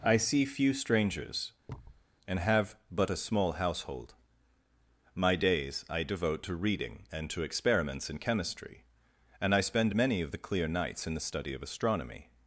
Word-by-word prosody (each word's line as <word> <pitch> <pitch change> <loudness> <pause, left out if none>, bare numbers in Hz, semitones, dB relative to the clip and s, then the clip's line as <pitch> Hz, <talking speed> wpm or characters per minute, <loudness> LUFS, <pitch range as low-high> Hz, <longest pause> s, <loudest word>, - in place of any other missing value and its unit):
I 110 0 +7
see 125 +6 +4
few 135 0 +2
strangers, 110 - 0 0.8
and 95 - -1
have 105 +2 +3 0.2
but - - +2
a - - 0
small 100 -5 +1
household. 75 - -4 1.0
My 90 0 +4
days 70 -6 +1
I - - -1
devote 75 0 -2
to 90 - -4
reading 100 +3 -2
and 80 -1 -7
to - - -3
experiments 70 +1 +1
in 75 - -6
chemistry, 105 - -3 0.6
and 100 0 +3
I 100 - +6
spend 105 +2 +2
many 120 -3 +3
of 80 -4 -4
the - - -6
clear 90 -5 -2
nights 90 +3 -3
in 80 - -3
the 80 - -4
study 70 - -4
of 65 - -10
astronomy. - - -3
95 Hz, 165 wpm, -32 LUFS, 80-110 Hz, 1.0 s, I